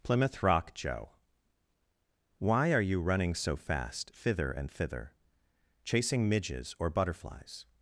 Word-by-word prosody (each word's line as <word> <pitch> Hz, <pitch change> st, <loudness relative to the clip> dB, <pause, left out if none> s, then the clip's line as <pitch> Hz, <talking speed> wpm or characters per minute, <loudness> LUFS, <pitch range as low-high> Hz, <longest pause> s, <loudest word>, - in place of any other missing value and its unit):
Plymouth 125 Hz, +2 st, +2 dB
Rock 85 Hz, -4 st, +4 dB
Joe -, -, -6 dB, 1.3 s
Why 130 Hz, -, +4 dB
are 125 Hz, -, +6 dB
you 95 Hz, -2 st, +1 dB
running 90 Hz, 0 st, +1 dB
so 80 Hz, -, -1 dB
fast -, -, -4 dB
thither 65 Hz, -, -1 dB
and 70 Hz, 0 st, -6 dB
thither -, -, -6 dB, 0.7 s
Chasing 120 Hz, -2 st, +2 dB
midges 90 Hz, -, -2 dB
or 85 Hz, -1 st, -1 dB
butterflies? 90 Hz, -1 st, -4 dB
95 Hz, 125 wpm, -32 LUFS, 85-115 Hz, 1.3 s, are